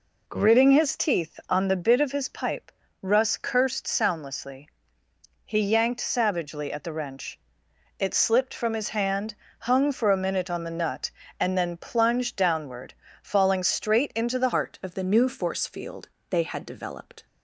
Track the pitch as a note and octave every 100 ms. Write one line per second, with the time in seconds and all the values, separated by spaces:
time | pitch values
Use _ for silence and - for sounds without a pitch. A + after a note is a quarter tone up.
0 | _ _ _ F#3+ G#3 A#3 C4+ C#4 D#4+ -
1 | - G#3 D#3+ - - F#3 F#3+ F#3+ F3 A#3+
2 | C#4 C#4+ C4 - A#3+ D3+ - _ _ _
3 | F#3 G#3 A3 - - B3 C4 - - -
4 | G#3+ E3 C#3 - C#3 C3+ D3 _ _ _
5 | _ _ - _ - G#3+ G3+ A3 A#3 A#3+
6 | - B3+ A3 F3 D#3 D3+ D3 D3+ F3 D#3
7 | C#3+ C3+ - - _ _ _ _ _ _
8 | F#3+ - - A3+ C4 - A#3 A3 G#3+ G#3+
9 | G3 G3 G#3+ - - _ - C4 C#4+ C4+
10 | G#3+ F#3+ F#3+ F#3+ F3 F3 E3 E3 D#3+ C3
11 | - _ - _ F#3 F#3 F3 E3+ - A#3
12 | A3+ A#3+ A#3+ - F#3 D#3+ D3 B2 C3+ -
13 | - - - G3+ F#3+ F#3+ F3+ - G#3+ A3
14 | C#4+ A3+ A#3 B3 B3 E3 C3+ - F3+ F#3+
15 | F#3 G#3+ B3+ - E3+ - - - F#2 -
16 | - _ _ F3 E3 D3 - A#2+ G#2 C2+
17 | - - _ _